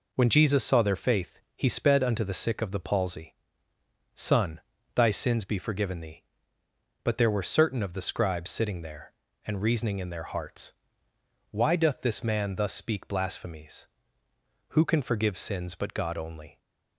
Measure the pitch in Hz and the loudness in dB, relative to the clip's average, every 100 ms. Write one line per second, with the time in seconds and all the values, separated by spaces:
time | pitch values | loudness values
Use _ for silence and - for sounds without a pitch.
0 | _ - 120 147 156 139 - 127 101 95 | _ 0 4 4 4 4 4 4 2 0
1 | - 107 90 - _ _ 127 - 143 139 | 0 -2 -2 -14 _ _ 0 2 4 2
2 | 127 117 98 95 - 110 104 95 - 101 | 2 0 0 0 0 -2 -4 -4 -2 0
3 | 92 87 80 _ _ _ _ _ _ _ | 0 -4 -10 _ _ _ _ _ _ _
4 | _ - - 131 90 82 _ _ _ - | _ -4 2 2 2 -6 _ _ _ 2
5 | 117 101 120 117 101 101 - 98 98 87 | 2 2 0 0 -2 -4 -4 -4 -4 -4
6 | 80 82 _ _ _ _ _ _ _ _ | -10 -14 _ _ _ _ _ _ _ _
7 | - - 117 104 90 - 156 131 98 92 | -6 2 2 2 2 2 2 0 -4 -2
8 | - - 101 87 87 - 107 90 80 76 | -2 0 0 0 -2 -2 -2 -4 -8 -12
9 | - _ _ _ - 101 107 117 113 98 | -16 _ _ _ -6 -2 2 2 0 -2
10 | 90 85 80 85 78 - - _ _ _ | -4 -6 -6 -6 -6 -6 -8 _ _ _
11 | _ _ _ _ _ 104 127 170 160 - | _ _ _ _ _ 0 2 4 2 2
12 | 123 - 113 107 101 95 104 - - 104 | -2 0 0 0 -2 -2 0 0 0 -4
13 | - 95 92 - 87 78 78 - - _ | -2 -2 0 -2 -6 -12 -10 -10 -12 _
14 | _ _ _ _ _ _ _ - 160 156 | _ _ _ _ _ _ _ 0 2 0
15 | - 113 107 95 - 95 90 - 107 - | 0 0 0 0 -2 -2 -4 -4 -4 -2
16 | 85 82 82 80 78 _ _ _ _ | -4 -4 -6 -10 -14 _ _ _ _